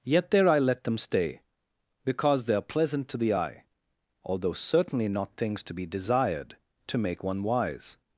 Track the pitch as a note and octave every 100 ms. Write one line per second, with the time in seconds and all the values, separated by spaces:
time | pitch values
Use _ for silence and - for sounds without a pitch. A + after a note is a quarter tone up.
0 | B2+ D#3+ F3 G3+ F#3+ D3+ C3 B2 - A2+
1 | - G2+ D#2+ C2 _ _ _ _ _ _
2 | C3 B2+ D3 C#3 A#2 G2+ - D#3 D#3+ C#3+
3 | C3+ B2 A2+ G2 D#2+ - _ _ _ _
4 | _ _ - F#2 F#2 E2+ - D#3+ F3 C3
5 | G#2+ G2+ G2 - A2 G#2 - F2 F2 G2
6 | F#2+ B2 B2 D#2 C2 - _ _ - B2+
7 | G#2 F2 F#2+ F#2+ G#2 B2 F#2+ B1+ - -
8 | _